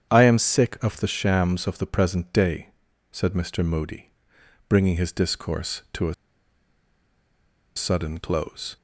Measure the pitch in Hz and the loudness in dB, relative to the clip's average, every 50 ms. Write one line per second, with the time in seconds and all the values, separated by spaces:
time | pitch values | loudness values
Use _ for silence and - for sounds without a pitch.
0 | _ _ 113 117 123 120 117 113 - - - - 123 - - - - 107 - - | _ _ 6 8 8 8 6 4 0 0 2 2 2 2 0 -4 -4 -4 -2 -2
1 | - 101 - - - 101 95 92 90 90 90 90 - 98 90 - 98 - - - | -4 -4 -4 -2 0 2 2 4 2 2 0 -2 -2 -6 -6 -6 -8 -4 0 0
2 | 95 87 95 90 87 - - 110 95 87 78 - - _ _ _ _ _ _ _ | 0 2 0 -4 -4 0 2 2 2 2 0 -6 -10 _ _ _ _ _ _ _
3 | _ _ - - - 90 98 90 85 - - - 87 82 82 80 78 78 - - | _ _ -8 -4 -4 -2 0 -2 -4 -4 -2 -2 -2 0 -2 -2 -4 -6 -10 -16
4 | - _ _ _ _ _ _ _ _ _ _ _ _ _ 104 98 95 95 87 85 | -16 _ _ _ _ _ _ _ _ _ _ _ _ _ 2 4 4 2 0 0
5 | 90 - - - 92 - - - - - 80 80 82 - - - _ _ - - | -2 -4 -2 -2 -2 -2 -2 -8 -6 -6 -6 -6 -6 -8 -12 -12 _ _ -6 -4
6 | 90 80 - _ _ _ _ _ _ _ _ _ _ _ _ _ _ _ _ _ | -4 -4 -4 _ _ _ _ _ _ _ _ _ _ _ _ _ _ _ _ _
7 | _ _ _ _ _ _ _ _ _ _ _ _ _ _ _ - - - 95 85 | _ _ _ _ _ _ _ _ _ _ _ _ _ _ _ -10 -4 -2 -2 -2
8 | 85 78 78 85 - - 87 80 - - - - - - - _ | -2 -6 -8 -10 -4 -4 -4 -4 -4 -6 -12 -14 -16 -16 -14 _